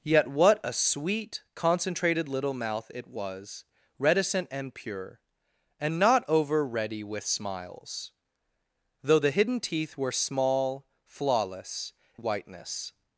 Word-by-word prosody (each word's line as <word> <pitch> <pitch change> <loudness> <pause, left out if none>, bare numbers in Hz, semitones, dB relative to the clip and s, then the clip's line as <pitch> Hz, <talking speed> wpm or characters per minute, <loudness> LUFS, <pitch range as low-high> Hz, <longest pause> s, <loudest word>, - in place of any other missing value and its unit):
Yet 155 -1 +5
what 180 +10 +6
a - - -4
sweet, 205 +9 0
concentrated 170 -1 +1
little 135 0 -2
mouth 110 -3 -4
it 125 - -10
was, 95 0 -9 0.3
reticent 185 +5 +3
and 135 -2 -7
pure, 95 -4 -10 0.6
and 155 +3 -1
not 240 +5 +7
over 155 -1 +3
ready 110 -3 -4
with 105 0 -7
smiles, 95 -3 -4 0.9
though 155 +3 +6
the 145 -1 +3
hidden 225 - +2
teeth 155 -8 -3
were 135 -2 -2
small, 135 +1 +1 0.2
flawless, 120 -9 -2 0.2
whiteness! - - -6
140 Hz, 120 wpm, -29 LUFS, 120-165 Hz, 0.9 s, not